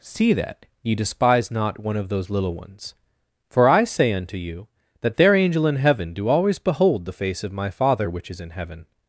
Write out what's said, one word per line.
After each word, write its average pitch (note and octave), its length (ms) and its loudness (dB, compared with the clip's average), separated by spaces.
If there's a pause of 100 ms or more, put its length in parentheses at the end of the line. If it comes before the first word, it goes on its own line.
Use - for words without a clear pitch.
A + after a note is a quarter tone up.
'See A3 300 0
that - 320 -4 (160)
ye A2+ 140 -2
despise A#2+ 560 0
not A2 260 -2
one G#2+ 180 -4
of G2+ 140 -4
those F#2+ 220 -4
little F#2+ 240 -2
ones; F#2+ 400 -16 (540)
for B2 200 6
I F#3 140 6
say C#3 300 0
unto F#2 220 -4
you F2 320 -8 (340)
that A#2 160 -2
their G3 180 6
angel E3+ 320 2
in D3 80 0
heaven B2 400 0
do G2+ 120 -4
always F3 300 2
behold D3+ 480 0
the F2 80 -8
face F#2+ 300 -4
of G2 80 -6
my G2 180 -4
father B2 400 0
which E2+ 220 -8
is F2+ 100 -12
in E2+ 100 -12
heaven.... E2 360 -12 (240)